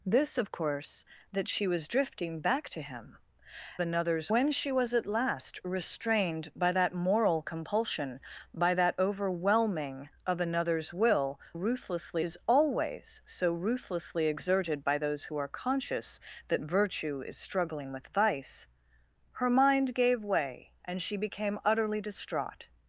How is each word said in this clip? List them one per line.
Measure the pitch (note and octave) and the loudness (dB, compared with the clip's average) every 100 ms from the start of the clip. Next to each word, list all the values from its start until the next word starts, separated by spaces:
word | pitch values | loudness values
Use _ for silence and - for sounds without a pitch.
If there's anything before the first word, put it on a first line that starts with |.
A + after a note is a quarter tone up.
This | F#3+ A#3 D4+ - | 4 2 4 0
of | G3+ | -2
course | - D#3 C#3+ - - - - - | -2 -2 -2 -4 -8 -10 -20 -6
that | F#3+ F#3 | -4 0
she | - | 0
was | G3+ F3 D3+ | 0 0 0
drifting | B3 C4+ - E3+ D#3+ | 0 0 -4 -6 -2
back | F3 C4+ - | 0 -2 -4
to | E3+ | -10
him, | C#3 B2 A2 - _ _ - - - - | -8 -12 -12 -20 _ _ -20 -18 -14 -4
another's | E3+ E3+ E3+ D#3+ D#3+ | 0 0 2 0 2
when | A3+ C#4+ | 2 2
she | C#4+ C#4+ | 0 0
was | C4 A#3+ | 0 2
at | A#3+ - | 0 0
last | G#3+ B3+ C#3 - - | -2 0 -2 -6 -8
restrained | F3+ F#3 - - A3+ A3 F#3 D#3+ D#3+ | -4 -2 -2 -2 0 0 0 -2 -8
by | - F3+ | -2 0
that | F#3 F3+ | 2 0
moral | F3+ F3 G#3+ G#3+ D#3+ | 2 2 4 4 2
compulsion, | - E3 D#3 G#3+ A#3 - C#3 B2+ - - - | -2 -8 -2 0 0 -2 -4 -6 -14 -18 -14
by | E3 F3 | 0 2
that | F3+ F3+ - | 4 2 4
overwhelming | F#3+ G3 G3 F3 F#3 A3 A3 E3+ C#3 C3+ C#3+ - - | 0 2 -2 0 4 4 4 0 -4 -6 -12 -8 -4
of | F3 | 0
another's | E3+ E3+ E3+ E3 D3+ | 0 2 2 0 -2
will | F3 A#3 E3+ C3+ C#3+ - | 2 4 4 2 -4 -12
ruthlessly | E3+ G3+ B3 - F3 - E3+ | -4 -2 -2 -2 -2 0 0
is | E3+ - - | -2 -2 4
always | C4 D4+ F#3+ G#2+ D2+ - - | 4 4 2 -2 -4 -8 -10
so | - - F3+ | -2 2 2
ruthlessly | E3+ F#3+ B3 - F3 - E3+ D#3 | 2 0 -2 -2 -2 0 0 0
exerted | D3+ F#3 F#3+ F3 D3 | 0 2 2 2 -2
by | C#3+ D3 | 0 0
those | D3 D3 | 0 -2
who | - D3+ | -4 -4
are | C#3 | -4
conscious | - B3+ C4+ - B2 - - - - - | -4 -2 -2 0 -2 -2 -6 -8 -20 -4
that | E3+ | -2
virtue | D3+ F#3 G#3 - D#3 C#3 | 0 2 2 0 -2 -4
is | G#2+ - | -4 -4
struggling | - F#3+ E3+ D3+ C3+ | -2 -2 -2 -4 -6
with | C3+ - | -8 -4
vice, | G3 G#3+ C#3 - - - _ _ _ _ _ _ | 2 2 2 -4 -6 -6 _ _ _ _ _ _
her | - B3 | -2 2
mind | B3 C#4 C4+ C4 B3 | 6 6 4 2 2
gave | B3 B3 | 2 2
way | G#3 F3+ C#3 B2 - _ | 2 0 0 -6 -18 _
and | - F3+ | -6 -4
she | - G3+ | -2 -2
became | F#3+ - G#3 G3+ | -4 -2 -4 0
utterly | G#3 A3 G#3+ G#3+ | 2 2 2 -2
distraught. | G#3 G3+ - D#3 C3 - - _ | -2 -4 -2 -2 -4 -8 -20 _